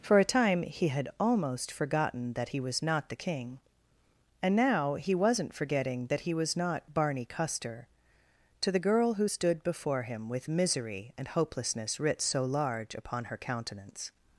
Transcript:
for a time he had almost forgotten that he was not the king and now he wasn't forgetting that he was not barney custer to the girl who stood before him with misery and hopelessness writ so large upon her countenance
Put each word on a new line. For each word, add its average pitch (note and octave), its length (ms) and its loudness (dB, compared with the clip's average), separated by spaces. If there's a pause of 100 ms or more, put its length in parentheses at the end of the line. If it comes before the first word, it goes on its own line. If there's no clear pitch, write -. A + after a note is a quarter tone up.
for - 160 6
a G3 80 8
time G3+ 380 2
he E3+ 240 -2
had C#3 220 0 (100)
almost F3+ 520 0
forgotten C#3 640 -2
that A#2+ 160 -4
he C#3 140 -4
was B2+ 200 -4
not D#3 280 0
the - 60 -8
king C3 440 -6 (800)
and F#3+ 140 2
now G3 400 2
he F#3+ 180 -2
wasn't G3+ 400 2
forgetting C3 560 -2
that C#3+ 120 0
he E3+ 140 -2
was D#3+ 200 -2
not E3+ 380 -4
barney C#3+ 320 0
custer A#2+ 600 -6 (760)
to G3 100 0
the F#3 80 2
girl A3+ 360 4
who G3+ 140 2
stood E3+ 360 2
before C#3+ 400 0
him A2+ 260 -6
with B2+ 200 -4
misery B2 680 0
and C3 120 -6
hopelessness A#2+ 680 -2
writ D3 220 0
so C3 240 0
large C3 500 -2
upon A#2+ 300 -6
her A2+ 120 -8
countenance G#2 760 -8 (280)